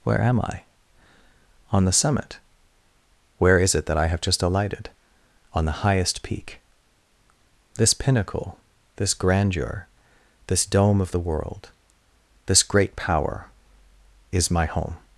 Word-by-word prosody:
"Where - - 0
am 120 0 +2
I? - - -7 1.1
on 95 -1 +3
the 95 - +2
summit? 95 - +1 1.0
Where 90 0 +5
is 95 +1 +3
it 75 - -1
that 75 - -2
I 75 +2 +2
have 85 +1 -3
just 95 0 +1
alighted? 95 +3 -2 0.6
on 80 - -1
the 75 -1 -5
highest 95 -3 +1
peak? - - -11 1.1
This 115 -1 +5
pinnacle, 125 -8 -3 0.3
this 95 -2 +1
grandeur, 95 -2 -1 0.6
this 95 -1 +2
dome 100 +1 +3
of 90 - -4
the 90 - -2
world, 85 -3 -7 0.7
this 95 0 +7
great 100 -2 +1
power, - - -3 0.8
is 90 -3 +1
my 85 -2 0
home. 80 +1 -7
95 Hz, 130 wpm, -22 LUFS, 85-100 Hz, 1.1 s, this